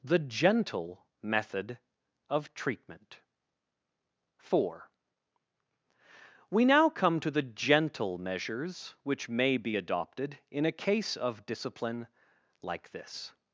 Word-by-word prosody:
The 165 +7 +4
Gentle 145 - +1 0.2
Method 110 +1 -2 0.5
of - - -3
Treatment. - - -7 1.2
Four. - - -1 1.6
We 220 +6 +5
now 295 +4 +9
come 180 - +2
to 155 - -2
the 150 0 +1
gentle 130 - +2
measures 110 - -6
which 140 -3 -3
may 130 +3 +3
be 115 -4 -2
adopted 135 +9 -4
in 145 +2 -2
a 160 - +3
case 205 +2 0
of 115 -5 -4
discipline 115 +1 -6 0.5
like - - -8
this. - - -11
130 Hz, 105 wpm, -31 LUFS, 110-165 Hz, 1.6 s, now